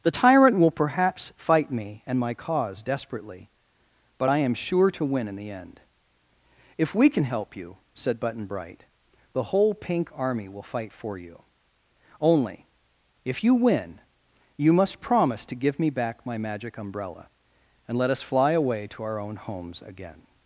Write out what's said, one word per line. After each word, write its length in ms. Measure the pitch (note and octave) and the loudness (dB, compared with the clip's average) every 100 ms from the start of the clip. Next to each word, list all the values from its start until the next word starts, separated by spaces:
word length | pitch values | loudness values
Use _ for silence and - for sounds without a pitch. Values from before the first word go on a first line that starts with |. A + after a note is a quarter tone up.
The 80 | E3 | 0
tyrant 500 | - B3+ C4+ C4 G3 | 4 6 8 8 6
will 120 | E3 | 4
perhaps 600 | - D3 D#3 F#3 - - | 4 -2 0 -2 -2 -18
fight 380 | _ - D#3+ D3 | _ 2 2 2
me 300 | B2 G#2 G#2+ - | -6 -6 -12 -4
and 120 | B2+ | -2
my 140 | A#2+ | -2
cause 500 | A#2 - D#3 A2 F#2+ | -6 -4 -4 -4 -8
desperately, 640 | - C3+ - A#2 G#2+ F#2 G2 _ _ _ _ _ _ _ | -6 -6 -6 -12 -12 -18 -20 _ _ _ _ _ _ _
but 140 | C3 | 0
I 100 | C#3+ | 2
am 140 | C3 | 0
sure 380 | A#2 - F3+ F#3+ | -2 0 2 2
to 140 | - C#3+ | 2 -2
win 200 | C3+ G#2+ | -2 -4
in 100 | G2 | -8
the 140 | G#2 | -10
end." 300 | G2 E2+ - _ _ _ _ _ _ _ _ _ - | -12 -14 -20 _ _ _ _ _ _ _ _ _ -4
"If 180 | D#3 | -2
we 140 | G3 C#4 | 4 4
can 160 | - | 4
help 320 | C3+ A#2+ G#2 G2 | -2 -4 -6 -12
you," 220 | F2 F#2 _ | -14 -16 _
said 260 | - C3+ A2+ | -6 -4 -2
Button 240 | A#2 A2+ | -4 -6
Bright, 400 | G2 G2 E2+ G2 _ _ _ _ _ | -8 -8 -10 -16 _ _ _ _ _
"the 120 | B2+ | -6
whole 280 | A2+ G3 G#3+ | 0 2 2
Pink 380 | G#3 - F3 E3+ | 0 -4 -2 -2
Army 340 | - C3 A#2+ G2 | -4 -4 -4 -6
will 200 | G2+ - | -14 -8
fight 220 | B2 A2 | -8 -8
for 240 | - A2 G2 | -10 -8 -8
you. 280 | F2 E2 _ _ _ _ _ _ _ - | -12 -20 _ _ _ _ _ _ _ 0
Only, 460 | D#3 E3 A2 F2+ _ _ _ _ _ _ | 4 4 2 -6 _ _ _ _ _ _
if 180 | B2+ C3 | -8 0
you 120 | A3+ | 4
win, 480 | B3+ A#3+ C#3+ E2+ E2 _ _ _ _ _ - | 4 4 2 -2 -16 _ _ _ _ _ 2
you 160 | D3+ | 4
must 260 | E3+ F#3+ - | 6 4 -2
promise 460 | - A#3+ D3+ A2 - | 0 2 2 -2 -10
to 80 | |
give 240 | B2 C#3 C#3 | -4 -2 0
me 100 | D#3+ | -2
back 380 | C3 A#2 A2+ B2+ | -2 -6 -6 -10
my 100 | A2+ | -6
Magic 400 | A2 G#2 A2+ - | -6 -8 -10 -12
Umbrella 520 | G#2 G2+ F#2+ F2 - _ _ _ _ _ - | -10 -8 -10 -12 -20 _ _ _ _ _ -6
and 80 | A#2+ | -2
let 140 | B2+ | 0
us 100 | C3+ | -2
fly 320 | - C3 C#3 | 0 2 2
away 340 | E3 C3+ A2+ G#2 | 2 0 -2 -8
to 140 | - | -10
our 160 | A2 G#2+ | -6 -6
own 180 | G#2 G#2 | -6 -10
homes 440 | - F#2+ F2 D#2+ | -10 -10 -10 -14
again." 460 | - F#2+ F2+ D2 _ _ | -18 -16 -16 -18 _ _